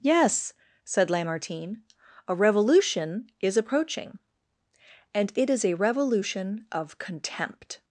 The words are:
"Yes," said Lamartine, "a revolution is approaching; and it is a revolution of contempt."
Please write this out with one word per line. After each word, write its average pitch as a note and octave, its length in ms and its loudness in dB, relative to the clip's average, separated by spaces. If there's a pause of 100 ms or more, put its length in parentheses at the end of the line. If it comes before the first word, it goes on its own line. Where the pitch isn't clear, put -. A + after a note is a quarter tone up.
"Yes," D4+ 520 2 (300)
said F#3 260 0
Lamartine, E3+ 720 -6 (440)
"a F#3 80 -2
revolution G#3 920 2 (100)
is F#3+ 160 -2
approaching; C4 640 -2 (920)
and G#3 220 0
it B3+ 140 2
is C4 140 2
a F3+ 120 2
revolution G#3+ 960 -2
of D#3+ 260 -6
contempt." - 840 -10 (120)